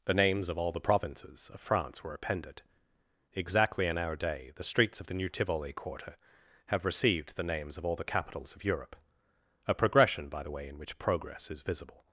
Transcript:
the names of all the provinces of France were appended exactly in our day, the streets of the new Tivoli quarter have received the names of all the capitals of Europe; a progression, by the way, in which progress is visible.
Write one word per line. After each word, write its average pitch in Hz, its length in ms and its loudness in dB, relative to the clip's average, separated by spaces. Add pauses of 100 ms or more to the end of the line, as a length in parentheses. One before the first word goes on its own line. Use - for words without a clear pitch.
the 95 80 0
names 95 360 4
of 82 80 -2
all 85 140 0
the 92 80 -4
provinces - 720 0
of - 60 -16
France - 440 0
were 76 100 -8
appended 78 480 -6 (720)
exactly 95 540 2
in 85 100 0
our 85 180 -2
day, 71 400 -4
the - 80 -10
streets - 360 2
of - 80 -10
the - 60 -6
new 92 160 -2
Tivoli 80 440 -2
quarter - 440 -8 (500)
have 95 180 0
received 87 500 4
the 90 80 -4
names 78 340 -2
of 82 80 -8
all 85 100 2
the - 80 -6
capitals - 520 -2
of - 80 -16
Europe; 82 320 -2 (720)
a 101 60 2
progression, 110 540 6
by 73 160 -6
the 73 100 -8
way, 71 160 -6
in 69 100 -12
which 76 200 -12
progress 76 540 -2
is - 100 -10
visible. - 520 -6